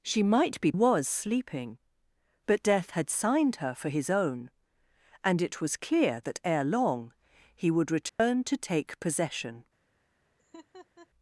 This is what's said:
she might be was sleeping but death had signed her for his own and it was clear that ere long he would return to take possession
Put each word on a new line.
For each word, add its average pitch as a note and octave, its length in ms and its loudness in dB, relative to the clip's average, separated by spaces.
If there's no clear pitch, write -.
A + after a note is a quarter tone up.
she - 220 0
might A#3 380 4
be D#3+ 100 4
was G3+ 380 2
sleeping C#3+ 680 -4
but G#3 180 2
death G3+ 280 2
had - 180 -2
signed C4 480 2
her C3 180 -4
for - 140 -6
his C#3+ 220 -2
own C#3 400 0
and F3+ 160 2
it - 180 -2
was - 180 -4
clear G3 440 0
that - 240 -8
ere D#3+ 200 0
long C#3+ 500 -2
he E3+ 140 0
would E3 200 2
return A#3+ 540 0
to C4+ 140 -2
take - 400 -4
possession C3+ 680 -6